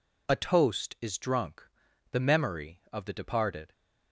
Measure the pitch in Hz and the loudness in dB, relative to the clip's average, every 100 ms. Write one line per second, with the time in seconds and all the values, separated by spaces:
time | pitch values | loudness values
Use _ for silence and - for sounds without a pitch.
0 | _ _ - 139 - 175 135 - - - | _ _ -2 -2 4 6 6 2 -8 -8
1 | 113 - 127 127 87 - - _ _ _ | -8 -6 -2 -2 -2 -10 -20 _ _ _
2 | _ 127 127 156 131 82 76 90 _ 110 | _ -2 2 2 2 -4 -10 -14 _ -8
3 | 98 98 92 117 107 78 78 _ _ _ | -8 -8 -4 0 0 -4 -14 _ _ _
4 | _ | _